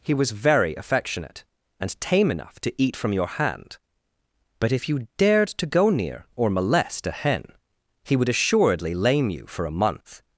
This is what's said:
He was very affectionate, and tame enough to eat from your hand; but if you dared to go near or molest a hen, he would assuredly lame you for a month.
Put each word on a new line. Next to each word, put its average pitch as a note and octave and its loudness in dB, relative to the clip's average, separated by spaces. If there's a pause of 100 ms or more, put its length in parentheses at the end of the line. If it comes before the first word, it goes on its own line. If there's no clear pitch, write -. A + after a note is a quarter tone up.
He D#3 -2
was C3+ 0
very G#2+ 2
affectionate, - -4 (360)
and - -8
tame F#3 2
enough - -8
to - -4
eat C3 0
from G#2 -2
your F#2 0
hand; - -6 (840)
but A2+ 2
if B2+ -2
you C#3 -2 (100)
dared G#3 4
to - -8
go F3 4
near E2+ -2
or A#2 2
molest G2 0
a E2+ -2
hen, A#2 -2 (580)
he C#3+ 0
would B2 2
assuredly G2 2
lame B2 2
you D2+ -6
for - -6
a D#2 -6
month. F2+ -2 (140)